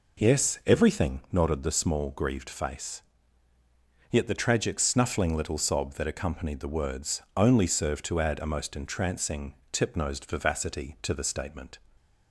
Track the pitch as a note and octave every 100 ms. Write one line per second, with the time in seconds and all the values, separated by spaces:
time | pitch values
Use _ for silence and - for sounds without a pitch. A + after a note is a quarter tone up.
0 | _ - G#2+ C#3+ - - - B2 A3+ -
1 | D2 C2 - F#2 D#2+ C#2+ D2+ - F2+ D2+
2 | C#2+ C2+ C#2+ C2+ - - C#2 C2 - -
3 | _ _ _ _ _ _ _ _ _ _
4 | _ A#2 G#2 G2 - A#2 G#2 - - B2
5 | B2 - F2 D#2+ D#2 D2+ - D2 C#2 -
6 | D2+ - F2+ D#2 D#2+ C#2+ C#2+ D#2 C#2+ C2
7 | C#2+ - _ - A2+ B2+ F2 - D2+ D2
8 | - E2+ D#2+ C#2+ D#2 D2 - D2+ C#2 -
9 | F2+ G2 - D2 C#2+ - _ - B2 E2
10 | D2 C#2 - D#2 D#2 - E2+ - C#2 -
11 | - C#2+ C#2 - C#2 D2+ C2 - _ _
12 | _ _ _